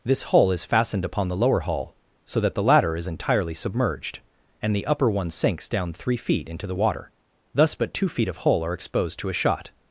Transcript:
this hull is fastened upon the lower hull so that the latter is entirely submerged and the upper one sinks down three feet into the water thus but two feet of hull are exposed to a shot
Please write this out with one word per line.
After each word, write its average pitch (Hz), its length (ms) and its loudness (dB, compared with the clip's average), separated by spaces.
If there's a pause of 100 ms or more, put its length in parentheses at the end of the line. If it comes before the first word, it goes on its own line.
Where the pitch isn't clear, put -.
this 127 200 2
hull 113 280 4
is 90 140 0
fastened 110 400 0
upon 95 220 -2
the 90 80 -4
lower 107 260 2
hull 78 340 -4 (300)
so - 140 -2
that 101 160 0
the 101 80 0
latter 107 320 4
is 85 120 -4
entirely 87 460 -2
submerged 101 680 -4 (420)
and 107 140 0
the 101 100 -2
upper 139 240 2
one 95 200 0
sinks - 380 0
down 90 260 -2
three 123 240 -2
feet 113 300 -2
into 82 200 -8
the 92 80 -4
water 98 360 -2 (420)
thus 151 220 4
but 196 180 -2
two - 140 0
feet 113 200 0
of 90 100 -6
hull 98 260 2
are 85 100 -2
exposed 90 460 -2
to 98 100 -4
a 95 40 -4
shot - 380 -2 (180)